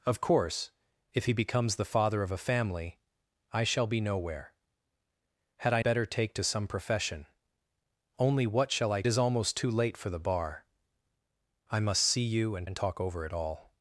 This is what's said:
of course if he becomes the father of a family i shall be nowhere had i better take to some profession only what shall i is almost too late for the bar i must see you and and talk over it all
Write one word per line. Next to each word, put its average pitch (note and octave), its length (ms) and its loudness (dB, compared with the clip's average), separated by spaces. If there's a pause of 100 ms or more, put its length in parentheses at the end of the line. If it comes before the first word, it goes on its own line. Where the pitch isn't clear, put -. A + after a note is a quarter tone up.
of A#2+ 140 0
course A2+ 520 0 (420)
if - 120 0
he B2 80 2
becomes A#2 420 0
the G#2 100 -2
father G#2+ 380 2
of F#2 80 -4
a F#2+ 60 -4
family F#2 600 -2 (560)
i A2+ 100 0
shall A#2 220 0
be A2+ 140 -2
nowhere F2+ 540 -4 (1040)
had B2 160 2
i A#2 80 2
better A#2 220 2
take A2 300 -2
to G2 100 -2
some G#2+ 240 -2
profession F#2+ 580 -4 (920)
only C3 280 4
what A#2 240 2
shall G#2+ 220 0
i G2+ 160 0
is A2+ 100 2
almost B2 400 2
too B2+ 140 0
late A2+ 260 0
for - 120 -6
the F2 100 -4
bar E2 460 -2 (1040)
i A2 80 2
must G#2 240 2
see - 180 2
you A2 340 0
and F2+ 120 -6
and F#2+ 120 -8
talk F#2 260 -2
over F2 240 -2
it D#2 80 -6
all D#2+ 380 -6 (100)